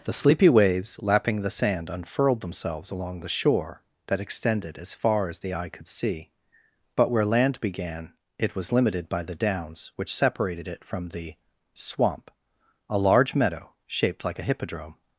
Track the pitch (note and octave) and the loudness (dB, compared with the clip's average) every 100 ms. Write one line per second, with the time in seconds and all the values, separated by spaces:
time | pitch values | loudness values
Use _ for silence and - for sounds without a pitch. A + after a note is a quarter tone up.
0 | - - C#3+ D3+ F3+ A#2 G2+ F#2 G2 - | -4 4 4 8 8 8 6 2 -4 -4
1 | G2+ G#2 - G#2+ G2 - A2+ F2+ E2 F2 | 2 2 2 -2 -2 0 0 -2 -4 -8
2 | F2 - C#3 A#2+ F#2 E2 F2 D#2 - F#2 | -6 0 2 2 -4 -4 -4 -4 -6 -6
3 | F2+ F2+ F#2+ - D#3 A2 D#2 - _ _ | -6 -8 -6 0 2 2 -2 -12 _ _
4 | - F#2+ G2+ - A#2 A2 F2 D#2+ F2+ - | -4 -4 0 0 0 0 -4 -8 -6 -2
5 | A2+ G#2+ F#2 E2+ F#2+ E2+ F2 - E2+ - | 0 2 -2 -4 -4 -4 -6 -10 -6 -2
6 | A#2 D#2+ D#2+ _ _ _ _ _ _ - | -2 -4 -10 _ _ _ _ _ _ 0
7 | A#2+ A#2 G#2 A#2 C3+ C3 G#2 F#2+ F2 E2 | 2 4 4 2 2 0 -4 -4 -8 -8
8 | E2 _ _ - A2 G2 F#2 A#2+ A#2+ F2+ | -12 _ _ -4 -4 -2 0 2 2 0
9 | E2 F2+ E2+ E2+ G#2+ F#2 D#2+ E2 - - | -4 -4 -4 -2 -2 -2 -4 -8 -8 -8
10 | F#2+ - C3 - G2+ E2+ E2+ F2 - F#2+ | -6 0 0 0 -4 -4 -8 -10 -8 -8
11 | F2 F2 E2 - _ _ _ - - - | -6 -8 -10 -14 _ _ _ -6 -6 0
12 | A2 D2+ - _ _ _ _ _ _ G#2 | 0 0 -16 _ _ _ _ _ _ 2
13 | G2 G#2+ C3+ C#3+ A2 D#2+ - _ _ - | 6 6 4 2 0 -2 -14 _ _ -2
14 | G2+ F2 F#2 E2+ F#2+ C3+ - D#2+ D#2 - | -2 -2 -8 -6 -4 -4 -6 -8 -12 -18
15 | _ | _